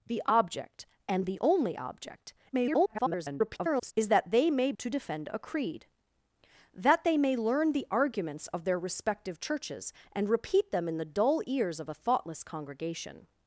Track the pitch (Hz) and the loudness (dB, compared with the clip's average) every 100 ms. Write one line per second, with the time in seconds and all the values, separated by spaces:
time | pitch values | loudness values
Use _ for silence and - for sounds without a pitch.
0 | - 240 - 226 185 - - - - _ | -4 -4 4 4 4 -4 -10 -16 -20 _
1 | - 190 185 190 285 370 220 - 127 - | -2 0 0 2 4 4 2 -2 -8 -8
2 | - - - _ _ 262 247 302 381 - | -14 -14 -20 _ _ 0 2 4 2 2
3 | - 180 147 143 208 - 320 285 - - | -2 -2 -4 -4 -4 -2 0 0 0 -2
4 | 214 202 175 226 330 269 262 226 240 269 | 4 2 4 2 4 2 0 -2 -4 -4
5 | - 156 151 - - 311 196 - - _ | -2 -6 -4 -8 -6 -4 -4 -6 -14 _
6 | _ _ _ _ _ - _ - 208 330 | _ _ _ _ _ -20 _ 0 4 4
7 | 349 311 277 254 220 269 320 285 - 208 | 4 4 4 2 2 2 2 0 0 0
8 | 277 220 165 147 - 175 165 180 180 - | 2 0 -4 -6 -8 -4 0 -2 -2 -4
9 | - 202 190 165 - 302 - 110 - - | -4 -4 -6 -10 -4 -4 -4 -10 -10 -14
10 | - - 202 226 - 381 403 185 170 160 | -10 -4 0 0 4 2 2 -2 -2 -4
11 | 160 170 233 311 - 269 185 156 156 151 | -4 0 2 2 -2 -2 -2 -4 -10 -6
12 | - - 165 160 - 160 143 143 165 165 | -2 -2 -2 -12 -10 -10 -10 -6 -6 -6
13 | - - - _ | -10 -14 -20 _